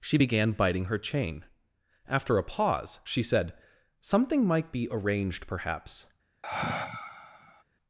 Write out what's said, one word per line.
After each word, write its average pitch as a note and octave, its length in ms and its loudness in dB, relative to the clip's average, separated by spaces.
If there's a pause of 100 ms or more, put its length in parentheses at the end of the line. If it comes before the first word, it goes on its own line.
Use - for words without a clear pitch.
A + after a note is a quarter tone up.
She - 160 2
began A2+ 380 4
biting F#2 320 2
her G#2 120 -2
chain. F2 480 -4 (640)
After C3 320 2
a F2 40 2
pause, A2 600 -2
she - 180 -2
said: F#2 320 2 (480)
"Something C4 440 2
might E3 260 2
be A#2+ 220 -2
arranged, G2+ 520 0
perhaps. - 680 -6 (1800)